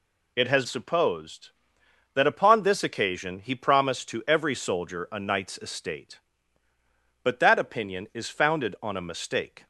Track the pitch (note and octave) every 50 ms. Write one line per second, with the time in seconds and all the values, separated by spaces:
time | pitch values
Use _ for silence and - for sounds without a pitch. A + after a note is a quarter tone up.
0 | _ _ _ _ _ _ _ A#2+ B2 A#2 C#3 C#3 B2 - - B2 - - E3+ E3+
1 | D#3+ A#2 F2+ D#2+ D#2 D#2 - - - - _ _ _ _ _ _ _ _ _ _
2 | _ _ _ C3+ C3+ - - - G3 G3+ A3+ A3+ F3 F#3+ G3+ - - D3+ - -
3 | A2 F#2+ F2+ F2 F#2+ F#2 F#2 F#2+ F#2+ B2+ C3 B2+ - - C#3 C#3 C#3 C3+ B2 -
4 | - - - A2+ - - D#3 E3 D3 D#3 C#3+ - - - G2+ F2 F2 E2 F2 E2+
5 | F2 - G#2+ G#2 G2 G2+ G2+ G2 G2 - - - G#2+ G#2 - - - F#2 D#2+ C#2+
6 | - _ - _ _ _ _ _ _ _ _ _ _ _ _ _ _ _ _ _
7 | _ _ _ _ _ B2+ B2 _ E3 F#3+ A3+ G#3+ E3+ - - B2 G#2+ G2 F#2 F#2
8 | G2+ - _ A#2 G#2+ - - - D3+ D3+ D#3+ D#3+ B2+ G#2 F2+ - - G#2+ G2 F#2
9 | F2 E2+ E2 - - - C3+ A2+ D#2+ - _ - -